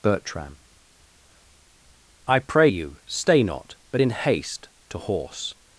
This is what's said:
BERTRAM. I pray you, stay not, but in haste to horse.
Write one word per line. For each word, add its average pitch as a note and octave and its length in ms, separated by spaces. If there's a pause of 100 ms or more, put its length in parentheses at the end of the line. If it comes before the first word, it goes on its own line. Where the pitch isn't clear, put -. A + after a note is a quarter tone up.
BERTRAM. D#2 540 (1700)
I C3 120
pray D#3 280
you, E2 400
stay - 380
not, D#2 320 (160)
but C3 100
in C3 120
haste - 580 (200)
to - 80
horse. - 580 (240)